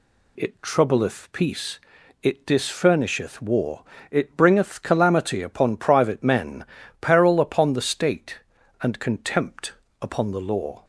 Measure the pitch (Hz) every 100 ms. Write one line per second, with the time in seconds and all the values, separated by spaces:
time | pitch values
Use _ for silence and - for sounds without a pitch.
0 | _ _ _ - - _ - - 147 127
1 | 101 - - - 170 - - - _ _
2 | _ _ 139 - - 139 - - 180 170
3 | 113 - 87 - 104 117 76 76 - -
4 | - 147 - - 170 202 190 - - 165
5 | 175 170 - 104 87 - 127 107 - 139
6 | 110 - 127 123 76 67 - - - _
7 | - 165 175 170 151 - 151 127 - -
8 | 160 101 - - _ _ _ _ 127 110
9 | - 107 - 180 135 - - - _ _
10 | 117 - 107 95 95 104 73 71